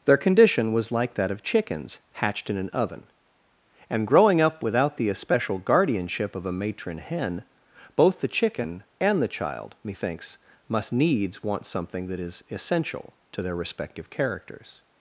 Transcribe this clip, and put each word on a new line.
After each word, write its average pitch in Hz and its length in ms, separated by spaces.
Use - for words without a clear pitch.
Their 139 120
condition 185 560
was 113 180
like 120 220
that 95 180
of 104 120
chickens 95 560
hatched - 360
in 104 80
an 95 140
oven, - 340
and 110 160
growing 170 340
up 160 220
without 120 340
the 110 140
especial - 480
guardianship 110 760
of 90 120
a 92 60
matron 92 440
hen: 90 480
both 180 260
the 135 60
chicken 90 560
and 190 200
the 113 60
child, 62 560
methinks, 95 540
must 110 240
needs 120 520
want 101 220
something 92 440
that 92 100
is 87 320
essential - 640
to - 100
their 90 140
respective 82 560
characters. - 720